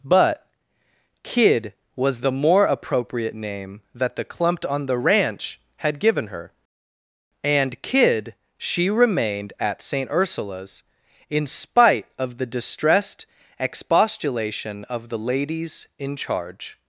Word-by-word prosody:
But 190 - +3 0.8
"Kid" 115 - +3 0.2
was 130 -2 -1
the 135 - +1
more 160 +10 +4
appropriate 120 -2 -2
name 100 -1 -9
that 125 0 -2
the - - -4
clumped 170 0 -1
on 140 0 -3
the 130 -1 0
ranch 120 - +1 0.2
had 150 -1 -2
given 220 - +2
her; 85 -4 -11 0.9
and 135 -4 +1
"Kid" 115 - +3 0.2
she 175 +2 +1
remained 145 - +1
at 105 - -2
Saint 135 -2 -1
Ursula's, 95 - -2 0.5
in 150 0 0
spite 235 - +4
of 125 -2 -5
the 130 - -3
distressed 155 - +2 0.3
expostulation 110 - 0
of 120 +1 -8
the 115 - -5
ladies 145 +8 -3
in 140 0 -6
charge. 140 - -6
130 Hz, 120 wpm, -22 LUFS, 110-165 Hz, 0.9 s, more